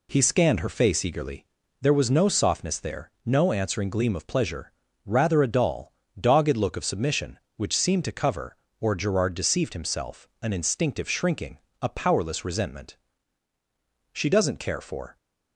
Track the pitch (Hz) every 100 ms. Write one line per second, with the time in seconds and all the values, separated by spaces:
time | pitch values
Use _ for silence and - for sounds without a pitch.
0 | _ 143 - - 165 98 95 - 120 85
1 | 92 82 67 69 _ _ _ _ 139 143
2 | 120 139 196 - 98 85 82 - 78 -
3 | - _ 113 135 175 104 95 - 98 104
4 | 117 87 - 131 98 71 - _ _ _
5 | - 117 160 156 131 123 104 62 - _
6 | _ - 117 147 151 117 98 - - 101
7 | 135 - 62 - _ - 104 - - 190
8 | 131 - 143 87 64 _ _ _ 110 98
9 | 104 95 92 90 82 180 160 85 78 80
10 | 60 - _ _ 113 95 80 - 160 113
11 | 85 - 180 156 69 - _ _ 127 -
12 | 180 147 80 76 92 87 90 67 - -
13 | _ _ _ _ _ _ _ _ _ _
14 | _ - 147 202 170 80 - 73 - 71
15 | 62 _ _ _ _